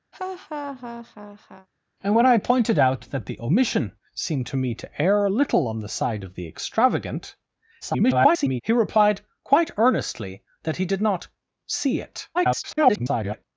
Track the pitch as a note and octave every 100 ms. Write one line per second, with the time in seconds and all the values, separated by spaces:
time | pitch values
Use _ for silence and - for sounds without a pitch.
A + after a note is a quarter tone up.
0 | _ - F#4 F#4 - D4 C#4+ B3+ A#3+ A#3
1 | A#3 A3 G#3 G#3 _ F#3+ F#3+ _ _ _
2 | G3+ A3 B3+ A#3 - B3+ A#3 E3 C3 C3
3 | - C3+ - G#2 A#2 G3 C4 F#3+ G#2 _
4 | _ - - D3 B2 C3+ C3 A2+ - -
5 | E3+ G#3 G3+ G#3 C#4 F#3 B2 A2 G#2 -
6 | C3 G#2+ G2 F2+ E2 - - - B3 E3
7 | F#2+ C#3 - _ _ _ _ _ - C3
8 | A#3+ C3 C#4+ E4+ C#4 B2+ - A#3+ G3 A3
9 | G#3 G3+ _ _ - E3+ E3 - A#3+ F3+
10 | - - G2 F#2+ _ _ - D3+ F3 F#3+
11 | G#3+ F#3+ - _ _ _ - - C#4 A3
12 | - - - F4 E4 B2+ - - D4 G#3+
13 | B2 B2 G2+ G#2 _